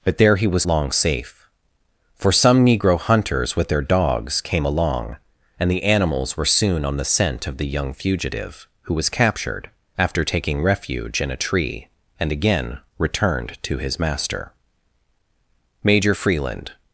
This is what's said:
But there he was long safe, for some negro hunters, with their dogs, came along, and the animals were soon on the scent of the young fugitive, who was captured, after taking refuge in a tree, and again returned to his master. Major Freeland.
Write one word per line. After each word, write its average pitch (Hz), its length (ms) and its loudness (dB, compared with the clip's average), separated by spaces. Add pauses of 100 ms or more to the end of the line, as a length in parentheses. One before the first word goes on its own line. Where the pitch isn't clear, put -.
But 92 140 0
there 107 180 6
he 104 120 0
was 87 200 2
long 78 260 2
safe, 69 420 -2 (800)
for 98 140 2
some 127 340 6
negro 98 340 4
hunters, 101 580 0
with 85 120 0
their 73 140 0
dogs, 69 580 0
came 80 240 -2
along, 71 520 -2 (420)
and 90 100 2
the 90 140 0
animals 85 540 0
were 78 80 -2
soon 85 400 0
on 69 120 -2
the 69 80 -4
scent 71 440 -4
of 65 80 -8
the 73 100 -4
young 69 260 -4
fugitive, - 760 -6 (140)
who 85 120 -4
was 78 140 -2
captured, - 600 -2 (300)
after 87 260 0
taking 78 380 -2
refuge 62 580 -2
in 69 100 -4
a 64 60 -6
tree, 64 520 -4 (300)
and 80 120 -2
again 73 480 0 (200)
returned 78 680 -2
to 67 140 -4
his 67 200 -6
master. - 540 -6 (1300)
Major 104 320 4
Freeland. 69 600 -2 (200)